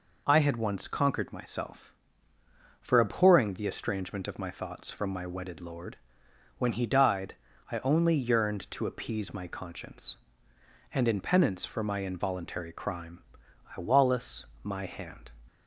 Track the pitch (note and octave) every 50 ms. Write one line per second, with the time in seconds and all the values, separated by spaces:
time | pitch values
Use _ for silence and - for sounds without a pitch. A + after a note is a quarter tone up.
0 | _ _ _ _ _ - D3 D#3 D3 D3 B2 A#2 A2 G#2 G2+ G2 - - - -
1 | C#3+ C#3+ C3+ - G2+ - - F#2 - - - - F2 - - - - - _ _
2 | _ _ _ _ _ _ _ _ _ _ _ - - - _ _ _ - C3 A#2+
3 | A#2 G2 - - F3+ F#3+ F3+ D3 A2+ G#2 F#2+ F#2 G#2 G2 - - - - G2+ G2
4 | F#2 - - G2+ F#2 G#2 F#2+ - G2 F2+ - - F#2+ F2 F2+ - - - - -
5 | G#2 G2 F#2+ F#2 F2+ F2+ F2 F#2 F2+ F#2 E2+ D#2+ E2+ E2+ E2 E2+ E2+ G#2+ A#2+ -
6 | _ _ _ _ _ - _ - _ _ _ _ B2+ B2 G2 A2 B2 G#2+ C3+ C3+
7 | C#3 A#2+ G2+ F#2+ G2 F#2+ - _ _ _ _ - _ - A#2+ A2 - C3+ D3+ E3
8 | E3+ E3+ E3 D3 B2 A#2 A#2+ A2+ G#2+ G#2 G#2+ G2+ - - - - A#2 G2 - -
9 | - - A2+ A2 G2+ - - G2 F2+ E2+ - - F#2 F2 E2 - - - - -
10 | - - - - _ _ _ _ _ _ _ _ - - - - _ - - C#3+
11 | B2 A#2 G#2+ G2 - - - F#3 F3 A2+ F#2 - - - - A#2 G#2+ G#2 G2+ G2+
12 | G2 F#2+ F#2 F2+ - F#2+ F#2 F2+ E2+ - - F#2+ E2+ E2+ - - - - F#2 E2+
13 | E2+ E2 F2+ - - - - - - - - - - - - - F2 G2 B2 C#3
14 | C3+ B2+ B2+ A#2+ - - - - - - - - - G#2+ G2 F#2+ G2 F#2+ - -
15 | F2+ E2 E2 - - - - - - - _ _ _